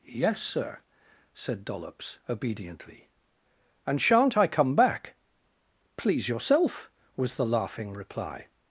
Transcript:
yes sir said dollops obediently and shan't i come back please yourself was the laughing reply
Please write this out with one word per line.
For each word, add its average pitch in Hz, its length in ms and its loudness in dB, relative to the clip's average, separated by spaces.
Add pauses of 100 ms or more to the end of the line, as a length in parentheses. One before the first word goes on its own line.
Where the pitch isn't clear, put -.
yes 180 380 -2
sir 110 400 -4 (520)
said 101 320 -6
dollops 85 540 -10 (100)
obediently 104 800 -8 (760)
and 143 160 0
shan't 240 360 4
i 202 100 6
come 135 280 2
back - 400 2 (800)
please 131 320 0
yourself 277 600 2 (260)
was 131 200 -2
the 127 100 0
laughing 107 480 -2
reply 95 540 -8 (220)